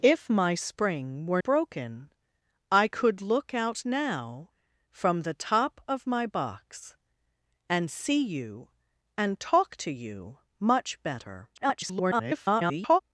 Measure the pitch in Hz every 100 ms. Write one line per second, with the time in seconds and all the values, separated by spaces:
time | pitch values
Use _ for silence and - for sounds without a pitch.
0 | 247 320 - 214 180 175 - - 208 156
1 | 131 135 165 180 214 285 330 156 120 113
2 | 143 _ _ _ _ _ _ 196 214 -
3 | 240 190 202 240 - 240 226 226 247 262
4 | 294 151 117 123 165 _ _ _ _ -
5 | 185 175 165 156 - 220 277 - - 269
6 | - 240 233 185 127 95 _ - - _
7 | _ _ _ _ _ _ _ 175 170 -
8 | - 285 254 147 113 104 131 _ _ _
9 | _ - 208 196 - 339 381 - 175 131
10 | 113 101 92 131 _ _ 214 254 - -
11 | 160 123 - 95 110 - 277 - - 185
12 | 185 185 220 302 - 220 175 160 214 349
13 | _